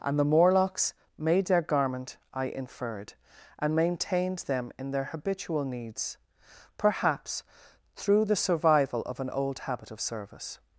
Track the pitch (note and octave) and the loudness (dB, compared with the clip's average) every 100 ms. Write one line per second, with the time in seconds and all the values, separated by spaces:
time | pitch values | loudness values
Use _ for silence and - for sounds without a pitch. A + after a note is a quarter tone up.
0 | - D3 D3 D#3 F3+ F#3 F#3 - - - | 0 2 4 6 6 6 2 0 -4 -6
1 | _ - D#3 F#3 F#3 F3 D#3 D3 C3+ B2+ | _ -4 2 2 4 0 2 2 2 -2
2 | C3 - _ C3 C3 - B2+ - A#2+ G#2 | -8 -14 _ -4 -4 -4 -8 -6 -6 -4
3 | G#2+ - _ - - - D3+ D#3 E3+ F3 | -10 -16 _ -20 -20 -4 0 2 2 0
4 | - F3+ F#3 F#3 - C3 B2 - C3+ C3+ | -2 0 0 -4 -2 -2 -2 -8 -4 -2
5 | C3+ D#3 G3 F#3+ - D#3 C3+ B2 A#2 A2+ | -2 -4 -4 -4 -2 -2 -2 -4 -6 -8
6 | - - _ _ - - - - G#3 - | -8 -10 _ _ -20 -20 -20 0 2 4
7 | F3+ C#3+ - - _ - - _ _ - | 0 0 -8 -12 _ -20 -20 _ _ -6
8 | - G#3 G#3 G#3 - E3 D#3+ D3+ C3+ A#2+ | 2 4 4 0 0 2 6 4 4 -2
9 | - B2+ C3 - C#3 C3 - B2 A2 A2 | -4 -6 -4 -2 -2 -4 -6 -6 -8 -10
10 | - A2+ G2+ - - - _ | -8 -6 -10 -12 -14 -16 _